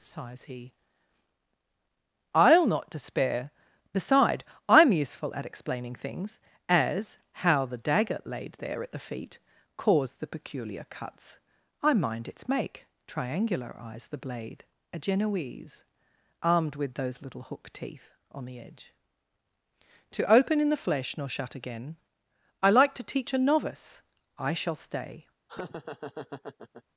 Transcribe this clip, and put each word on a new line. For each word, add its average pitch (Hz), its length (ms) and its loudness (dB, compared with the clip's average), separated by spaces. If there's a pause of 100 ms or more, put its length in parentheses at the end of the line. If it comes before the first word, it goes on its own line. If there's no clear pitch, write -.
sighs 123 420 -12
he. 123 300 -14 (1600)
"I'll 269 320 8
not 170 240 0
despair: 131 600 -2 (420)
"Beside 196 500 4 (260)
I'm 269 220 10
useful 147 440 0
at 139 100 -4
explaining 123 500 -6
things 147 440 -8 (300)
"As, 160 480 2 (160)
how 147 320 2
the 123 120 -8
dagger 156 480 0
laid - 340 -8
there - 240 -6
at - 80 -10
the 139 80 -10
feet, - 400 -10 (380)
"Caused 151 420 2
the - 80 -8
peculiar 117 580 -8
cuts; - 540 -14 (440)
I 294 100 4
mind 117 340 0
its - 200 -12
make, 254 380 -4 (220)
"Triangular 143 680 -4
eyes' 113 300 -12
the 147 100 -8
blade, 120 460 -8 (300)
a 156 60 -8
Genoese, 190 840 -4 (580)
"Armed 165 340 2
with 143 180 -4
those 127 280 -4
little 127 220 -10
hook - 300 -12
teeth - 380 -10 (200)
on 131 140 -10
the 123 140 -12
edge - 340 -18 (1160)
"To - 200 0
open 269 300 6
in 294 80 2
the 302 80 2
flesh 143 400 -2
nor 143 100 -6
shut - 280 -8
again: 127 420 -10 (680)
"I 190 60 6
like 269 260 6
to - 80 -10
teach 262 300 -4
a 269 40 0
novice: 262 640 0 (360)
I 135 160 -2
shall 165 220 -2
stay!" 117 520 -10 (1700)